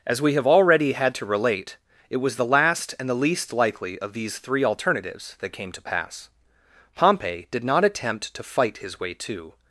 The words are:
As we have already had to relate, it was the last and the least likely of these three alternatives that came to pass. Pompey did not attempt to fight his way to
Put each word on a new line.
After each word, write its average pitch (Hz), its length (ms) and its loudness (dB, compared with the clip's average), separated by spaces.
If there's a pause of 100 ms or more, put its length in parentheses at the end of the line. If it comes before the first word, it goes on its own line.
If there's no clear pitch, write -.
As 120 160 -2
we 147 120 2
have 139 140 2
already 160 460 6
had 131 220 0
to - 100 -8
relate, 104 520 -2 (320)
it - 80 -4
was 127 180 -2
the 123 100 0
last 147 540 2
and 131 80 -6
the 127 80 0
least 151 380 -2
likely 107 460 0
of 104 140 -8
these 110 260 -6
three 135 240 -2
alternatives 113 760 -4
that 98 100 -8
came 95 220 -12
to - 100 -16
pass. - 480 -6 (680)
Pompey 101 560 2
did 120 120 -2
not 143 220 2
attempt 117 480 -2
to - 100 -12
fight 117 340 0
his 95 220 -14
way 90 140 -6
to 85 400 -10 (160)